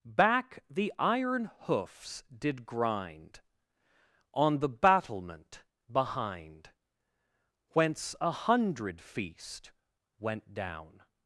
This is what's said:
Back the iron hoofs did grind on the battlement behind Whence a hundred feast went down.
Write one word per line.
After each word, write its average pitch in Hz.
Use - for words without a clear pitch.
Back 208
the 190
iron 247
hoofs -
did 127
grind 98
on 147
the 139
battlement 110
behind 98
Whence 160
a 165
hundred 143
feast -
went 107
down. 85